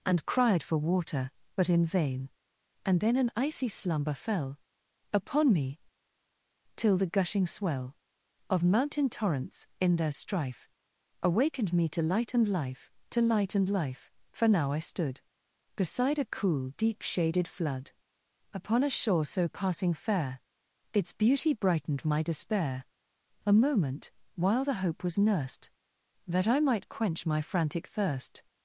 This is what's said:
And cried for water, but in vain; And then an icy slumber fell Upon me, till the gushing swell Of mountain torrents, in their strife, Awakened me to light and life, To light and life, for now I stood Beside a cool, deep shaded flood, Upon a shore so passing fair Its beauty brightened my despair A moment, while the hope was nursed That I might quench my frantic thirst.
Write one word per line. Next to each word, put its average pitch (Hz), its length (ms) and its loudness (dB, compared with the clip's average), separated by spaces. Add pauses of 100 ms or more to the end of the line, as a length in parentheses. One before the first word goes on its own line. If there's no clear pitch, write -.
And 180 200 0
cried 233 380 2
for 156 160 0
water, 156 520 -2 (240)
but 180 140 2
in 170 160 4
vain; 135 440 -2 (560)
And 180 160 2
then 233 160 2
an 247 180 0
icy 269 320 -2
slumber 151 480 -2
fell 147 420 -4 (560)
Upon 277 400 2
me, 143 260 -2 (960)
till 196 220 2
the 180 120 0
gushing 190 380 0
swell 135 480 -4 (520)
Of 165 160 0
mountain 254 480 2
torrents, - 580 -2 (120)
in 175 160 2
their 160 160 0
strife, 143 560 -4 (560)
Awakened 196 480 0
me 170 180 2
to 165 120 -2
light 190 320 0
and 233 140 4
life, 143 440 -4 (200)
To 240 100 2
light 214 340 2
and 190 140 2
life, 156 420 -4 (220)
for 226 160 2
now 147 240 2
I 156 60 -2
stood 143 420 -4 (560)
Beside 254 420 0
a 254 60 0
cool, 139 500 -2
deep 220 260 -2
shaded 165 460 0
flood, 139 440 -6 (640)
Upon 226 300 0
a 294 60 0
shore 175 340 2
so 175 240 0
passing 180 460 0
fair 151 480 -2 (500)
Its 202 220 0
beauty 277 400 2
brightened 165 500 0
my 151 180 2
despair 151 640 -2 (640)
A 202 80 4
moment, 214 580 2 (240)
while 214 300 0
the 214 160 -2
hope 170 220 -2
was 180 140 0
nursed 202 520 0 (580)
That 180 200 0
I 262 120 2
might 262 300 0
quench 180 360 -2
my 156 140 2
frantic 165 480 -2
thirst. 156 560 -4 (220)